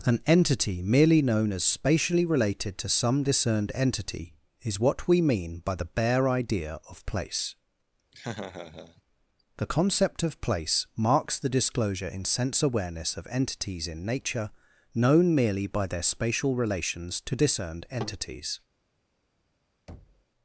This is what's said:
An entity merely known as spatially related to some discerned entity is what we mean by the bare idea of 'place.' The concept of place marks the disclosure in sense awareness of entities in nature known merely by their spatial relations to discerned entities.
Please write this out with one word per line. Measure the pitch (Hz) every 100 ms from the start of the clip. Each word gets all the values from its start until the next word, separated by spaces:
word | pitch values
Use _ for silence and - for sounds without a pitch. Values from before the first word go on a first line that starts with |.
| -
An | 120
entity | - 175 160 131 - 90
merely | 92 127 160 160
known | 131 107 107
as | 92
spatially | - - 131 160 - 175
related | 170 151 107 101 104 92
to | -
some | - 120 139
discerned | 139 131 123 110 104
entity | 117 131 - - 82 85 - _ _
is | 117 98
what | 123 - -
we | 175
mean | 160 107 85 85
by | 98
the | 90
bare | 82 - 113 127 135
idea | 127 120 101 76 78 -
of | 87
'place.' | - 98 - - - - _ _ _ _ _ - 120 110 98 87 85 80 82 _ _ _ _ _ _ -
The |
concept | - 147 190 - 190 -
of | 165 -
place | - 92 78 - - -
marks | 113 143 - -
the | 131
disclosure | 127 - - 104 95 92
in | 92
sense | 92 - 131 123
awareness | 147 120 87 82 82
of | - -
entities | 127 131 - - 87 85
in | 80
nature | 98 135 - 120 107 - _ _ _
known | 117 123 156 180
merely | 156 113 98 98
by | 104 95
their | 87
spatial | - - 117 117 139 123
relations | 113 92 82 85 87 -
to | - 120
discerned | 143 - 85 82 -
entities. | 123 107 - - 71 - - _ _ _ _ _ _ _ _ _ _ _ _ - - - _ _ _